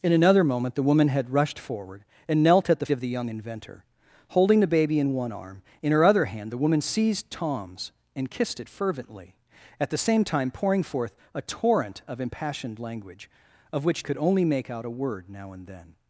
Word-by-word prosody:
In 175 - +3
another 185 +4 +7
moment 125 -4 -1
the 140 - -1
woman 150 +2 +5
had 135 -2 -2
rushed 145 0 +1
forward, 100 -1 -11 0.2
and 155 -1 +2
knelt 175 +3 +6
at 170 - +4
the - - -5
of 140 -4 0
the 125 - -4
young 120 -1 -4
inventor. 110 0 -12 0.4
Holding 195 +4 +5
the 200 - +5
baby 155 -2 +2
in 140 -1 +1
one 125 -3 -3
arm, 95 -1 -13 0.2
in 150 - 0
her 155 +1 +5
other 205 +3 +6
hand 110 0 -9
the 120 - -7
woman 150 +3 +2
seized 220 +4 -1
Tom's 110 - -6 0.2
and 130 -1 -6
kissed 240 - -3
it - - -15
fervently, 115 - -7 0.4
at - - -1
the 155 - -3
same 225 +5 +3
time 145 -8 -2
pouring 195 +4 0
forth 120 - -6 0.2
a - - -6
torrent 215 - -1
of 130 0 -9
impassioned 125 -2 -7
language, 115 -6 -12 0.4
of 145 - -3
which 170 -1 0
Could 145 - -5
only 180 +4 +2
make 140 -6 -1
out 115 -1 -8
a 120 - -7
word 115 -7 -6
now 100 -1 -14
and 95 -1 -16
then. 85 -4 -19
135 Hz, 210 wpm, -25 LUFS, 115-165 Hz, 0.4 s, another